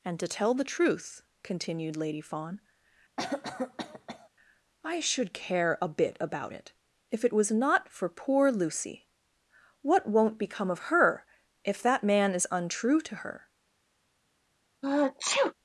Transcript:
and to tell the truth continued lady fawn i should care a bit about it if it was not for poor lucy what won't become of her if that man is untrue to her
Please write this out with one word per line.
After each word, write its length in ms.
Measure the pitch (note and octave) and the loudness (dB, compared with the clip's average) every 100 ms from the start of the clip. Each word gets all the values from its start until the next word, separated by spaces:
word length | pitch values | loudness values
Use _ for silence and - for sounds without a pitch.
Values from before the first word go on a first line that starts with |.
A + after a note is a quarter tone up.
and 160 | F#3 E3+ | -6 -6
to 80 | E3+ | -6
tell 260 | - G#3 | 0 0
the 100 | B3+ | 0
truth 580 | C4+ - E4+ G3 - - _ _ | -2 0 2 0 -6 -18 _ _
continued 540 | - F3 - E3 D#3+ D#3 | -8 -6 -4 -4 -4 -4
lady 240 | D#3 D3+ | -6 -6
fawn 400 | - D#3 D#3 G3 _ _ _ _ _ - - C#4 - - B3+ - - - - - - _ _ _ _ _ | -8 -8 -8 -12 _ _ _ _ _ -8 -6 -6 -6 -8 -8 -8 -12 -14 -18 -20 -20 _ _ _ _ _
i 160 | D#4 E4+ | -6 -4
should 320 | - - G#3 | -2 -2 -2
care 440 | - - F3+ E3+ D3+ | -6 -2 2 2 2
a 80 | F3+ | -2
bit 280 | D3+ D#3 - | 0 0 0
about 340 | D#3+ D3+ A#2+ | -6 -4 -8
it 200 | - - _ _ _ _ | -12 -18 _ _ _ _
if 120 | A3 | 0
it 80 | A#3+ | 2
was 200 | G#3+ G#3 | 2 2
not 380 | A3 C4+ F4 - | 2 2 0 -2
for 180 | - F3 | -6 -6
poor 440 | - - C4+ C#4 | -4 0 4 4
lucy 560 | A3 E3 - - - _ _ _ _ _ _ _ _ | 4 0 -2 -8 -12 _ _ _ _ _ _ _ _
what 260 | C#4 F#4 - | 2 2 4
won't 300 | G#3+ A3 A3 | 4 4 0
become 320 | G3+ - F#3+ | -8 -4 -4
of 100 | F3 | -4
her 460 | - E4+ F3+ - _ _ _ _ | 2 6 6 4 _ _ _ _
if 180 | - - | -4 0
that 220 | A#3+ C4 | 2 2
man 300 | G#3 G3+ G3+ | 4 4 4
is 140 | F3+ - | 0 -2
untrue 500 | F3+ F3 - A#3 D#4 | -2 -4 -2 2 2
to 140 | - - | 0 -12
her 340 | - - _ _ _ _ _ _ _ _ _ _ _ _ _ _ C#4 C#4+ C#4 - - C5+ B4+ - | -12 -14 _ _ _ _ _ _ _ _ _ _ _ _ _ _ -2 2 2 0 -2 0 0 0